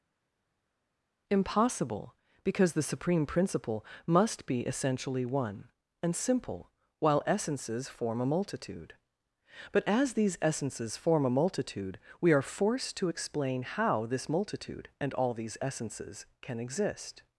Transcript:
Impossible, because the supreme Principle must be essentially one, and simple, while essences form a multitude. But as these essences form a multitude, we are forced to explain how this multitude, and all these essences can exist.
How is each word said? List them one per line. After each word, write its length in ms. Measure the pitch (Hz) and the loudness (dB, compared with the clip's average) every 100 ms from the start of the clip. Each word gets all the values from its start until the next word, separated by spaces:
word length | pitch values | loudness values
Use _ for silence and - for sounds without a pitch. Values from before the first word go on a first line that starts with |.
| _ _ _ _ _ _ _ _ _ _ _ _ _ | _ _ _ _ _ _ _ _ _ _ _ _ _
Impossible, 840 | 196 185 208 240 - 135 104 - _ _ _ | 2 4 4 2 2 -4 -4 -8 _ _ _
because 300 | - - 180 | -2 4 4
the 100 | 156 | 4
supreme 420 | 139 135 - 175 143 | -2 -2 0 2 2
Principle 580 | 170 190 147 - 107 - - - | 2 2 0 -2 -6 -8 -10 4
must 400 | 170 220 - - | 4 4 -2 -4
be 140 | 123 | -2
essentially 680 | - - 139 127 - 131 123 | -2 -2 0 0 -2 -4 -2
one, 420 | 135 113 101 107 _ _ _ | -2 -2 -6 -14 _ _ _
and 140 | 170 | -2
simple, 560 | 170 - 254 - 92 - _ _ _ | 0 2 0 0 -10 -12 _ _ _
while 200 | 151 147 - | 4 4 2
essences 640 | 202 - 139 - 113 135 | 0 -2 -4 -4 -6 -6
form 320 | - 117 113 | -4 -2 0
a 60 | 131 | 0
multitude. 680 | 160 202 127 - 92 80 - _ _ _ _ _ - - | 0 -2 -8 -10 -12 -14 -20 _ _ _ _ _ -20 -2
But 100 | 202 196 | 0 2
as 240 | 214 277 | 2 2
these 260 | 226 208 175 | 2 2 2
essences 560 | 156 151 135 - 113 - | 0 0 -4 -4 -8 -2
form 300 | 170 160 131 | 2 4 4
a 40 | |
multitude, 680 | 127 180 - - 104 95 90 - - | 4 2 0 -6 -6 -6 -8 -16 2
we 120 | 175 | 6
are 100 | 143 | 6
forced 540 | - - 202 254 - - | 4 0 0 2 -4 -2
to 100 | 180 | -2
explain 560 | - - 147 135 127 | -2 -4 -2 0 -2
how 420 | 127 - 220 117 | -4 -2 2 2
this 240 | 113 127 - | 0 -4 0
multitude, 600 | 160 208 - - - - _ | -2 -2 -6 -10 -12 -14 _
and 140 | 139 | -4
all 180 | - 127 | 0 0
these 240 | 113 113 - | 0 -6 -4
essences 640 | 135 - 110 - - 98 - _ | -6 -4 -8 -8 -12 -12 -18 _
can 160 | - 117 | -8 -6
exist. 640 | 123 147 202 - - - _ | -6 -2 -2 -2 -14 -16 _